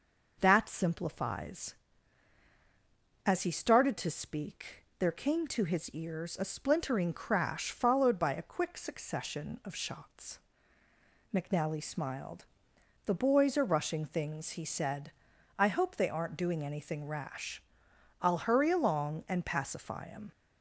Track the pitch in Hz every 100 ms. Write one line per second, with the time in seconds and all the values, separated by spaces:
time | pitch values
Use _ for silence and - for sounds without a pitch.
0 | _ _ _ _ 185 208 - - 175 -
1 | 170 - 120 87 76 - - - _ _
2 | _ _ _ _ _ _ _ _ _ _
3 | _ _ - 185 180 - - 233 269 214
4 | 170 - - 151 147 - - - _ _
5 | 175 - 269 330 320 - 170 165 - 160
6 | 165 160 170 - - - 269 320 - 220
7 | 175 - - 202 151 - - - 240 269
8 | 254 190 151 139 - - 349 - - -
9 | - 143 - 147 147 - 202 - - 160
10 | - - - - _ _ _ _ _ _
11 | _ _ _ 190 - 175 156 156 - -
12 | 139 135 - 175 - _ _ _ _ _
13 | - 180 262 277 277 294 240 156 - 156
14 | 156 165 147 156 - - 160 - 147 143
15 | 147 _ _ _ _ - 202 190 370 -
16 | 185 160 165 147 175 165 143 147 - 147
17 | 147 151 - - - - _ _ _ _
18 | _ _ 180 175 - 240 302 359 240 151
19 | 147 156 - 180 - 147 139 - - -
20 | - 196 208 _ _ _